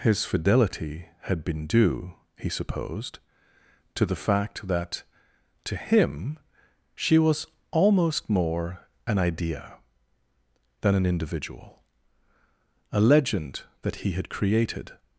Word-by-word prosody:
His 110 -4 +3
fidelity 85 - +1
had 85 -5 -3
been 80 -2 -4
due, 90 -2 +2 0.2
he - - -5
supposed, - - -5 0.7
to - - +1
the - - 0
fact 100 0 -1
that 85 -2 -2 0.6
to - - -3
him 95 - +1 0.6
she 160 - +5
was 155 -1 +3 0.2
almost 170 -3 +3
more 85 -2 -1 0.2
an 100 - +1
idea 85 -3 -3 1.0
than 100 -1 +4
an 95 -1 +2
individual, 85 -3 -4 1.1
a 105 - +3
legend 110 - +4 0.2
that - - -3
he 100 - -2
had 95 +2 -4
created. 110 +3 0
95 Hz, 110 wpm, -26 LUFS, 85-115 Hz, 1.1 s, she